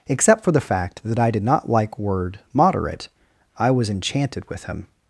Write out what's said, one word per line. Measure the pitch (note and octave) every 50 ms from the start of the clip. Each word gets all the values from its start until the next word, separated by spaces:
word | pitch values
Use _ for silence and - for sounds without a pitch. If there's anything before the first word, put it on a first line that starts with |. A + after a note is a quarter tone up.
| _
Except | - C3+ C3 - - A3 A3 -
for | F#3
the | D#3 C#3
fact | - - G#2 F2+ F2+ F#2 _ - -
that | G#2+ A2+ A#2
I | A#2 A#2
did | G#2+ G#2+ G2
not | A#2+ D3 - - -
like | A#2+ A2+ A2 G#2+ - -
word | G#2 G2+ F#2+ F#2 F2+ F2+ F#2+ - _ _
"moderate," | - C3 D#3+ F#3+ D3 F#2+ E2 D#2+ D#2+ - - - _ _ _ _ _ _ _ _ _
I | - A2+ B2
was | C3 B2+ A#2 G#2
enchanted | G#2 F#2+ F2 - - C#3 C#3+ C3 - - - _
with | - G2 -
him. | - D#2+ D#2 F2 _ _ _ _